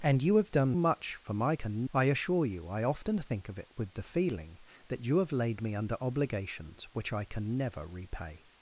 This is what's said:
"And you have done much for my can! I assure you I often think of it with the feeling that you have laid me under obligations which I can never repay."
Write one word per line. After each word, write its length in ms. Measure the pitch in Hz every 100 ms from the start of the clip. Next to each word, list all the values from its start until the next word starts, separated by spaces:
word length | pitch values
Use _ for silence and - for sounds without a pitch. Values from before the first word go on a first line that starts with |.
"And 220 | 151 135
you 140 | 151 214
have 140 | 202
done 220 | 151 135
much 420 | 175 170 - -
for 180 | - -
my 220 | 104 123
can! 320 | 160 113 104 127
I 140 | 131 131
assure 400 | 139 - 180 135
you 220 | 90 82
I 160 | 104
often 340 | 120 147 - 214
think 300 | - 104 -
of 100 | 92
it 100 | - -
with 180 | 104
the 80 | -
feeling 580 | - 165 180 98 80 85 - - -
that 160 | 123
you 140 | 120 160
have 140 | 185
laid 300 | 135 117 107
me 140 | 110
under 220 | 104 107 117
obligations 840 | 127 131 143 104 98 - 78 - -
which 200 | 117 -
I 120 | 104
can 320 | 101 - 107 127
never 280 | 131 85
repay." 640 | 78 90 90 - 85 78 - -